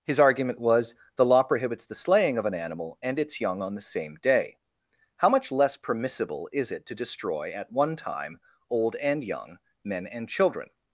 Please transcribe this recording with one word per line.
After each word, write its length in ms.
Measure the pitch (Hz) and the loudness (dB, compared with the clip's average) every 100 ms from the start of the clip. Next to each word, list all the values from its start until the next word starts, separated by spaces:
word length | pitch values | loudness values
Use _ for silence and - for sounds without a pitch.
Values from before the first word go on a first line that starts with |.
His 160 | - 143 | 0 6
argument 400 | 139 131 127 120 | 6 6 -2 0
was 360 | 117 117 117 _ _ | 4 4 2 _ _
the 100 | - | 2
law 180 | 123 127 | 6 6
prohibits 420 | 131 127 123 117 | 6 0 0 -6
the 100 | - | -8
slaying 440 | - - 202 175 120 | -6 2 4 4 0
of 80 | 104 | -2
an 80 | |
animal 440 | 90 82 82 82 - | -4 -6 -6 -10 -8
and 180 | 127 139 | -6 -4
its 200 | 151 - | -4 -2
young 220 | 107 92 | -4 -2
on 140 | 95 101 | -6 -6
the 60 | |
same 340 | - 95 78 78 | -6 -6 -6 -2
day. 420 | 127 127 78 _ _ _ _ _ _ _ | 2 2 0 _ _ _ _ _ _ _
How 120 | 190 | 4
much 220 | 262 - | 4 0
less 240 | 135 139 - | 2 2 0
permissible 720 | - 113 123 - 95 73 82 | -4 -4 -4 -4 -4 -6 -6
is 200 | 143 120 | -4 -4
it 140 | 82 - | -6 -10
to 100 | 104 | -8
destroy 540 | 120 - 101 78 82 | -6 -4 -4 -4 -6
at 220 | 92 - | -8 -6
one 240 | 120 151 160 | 0 0 -2
time 440 | - - 73 - _ _ _ | -8 -8 -8 -14 _ _ _
old 260 | 120 113 - | 0 0 -2
and 280 | 143 147 | -2 -2
young, 340 | 113 69 57 87 _ _ | -4 -8 -10 -20 _ _
men 220 | 101 92 90 | -6 -6 -6
and 220 | 117 113 | -10 -8
children. 420 | - 190 90 - _ _ | 0 0 0 -12 _ _